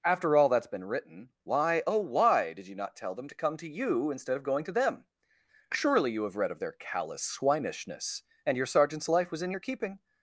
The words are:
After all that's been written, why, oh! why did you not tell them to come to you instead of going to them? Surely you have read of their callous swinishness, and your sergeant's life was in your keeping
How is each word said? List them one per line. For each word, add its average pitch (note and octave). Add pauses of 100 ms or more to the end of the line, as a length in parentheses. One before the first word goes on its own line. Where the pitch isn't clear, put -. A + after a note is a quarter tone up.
After F3
all D3
that's A#2+
been F#2
written, F#2+ (140)
why, D3+
oh! G#3+
why C#3+
did F#2
you G2
not G2
tell F#2+
them B2
to -
come D#3+
to E3
you D3+
instead C3
of C#3
going C#3
to F#3
them? A#3+ (680)
Surely A3+
you G#2+
have F#2+
read G2+
of D#2+
their E2
callous D#2+
swinishness, - (200)
and C3+
your C3
sergeant's D3
life F3
was D#3+
in F3+
your F#3+
keeping G3 (240)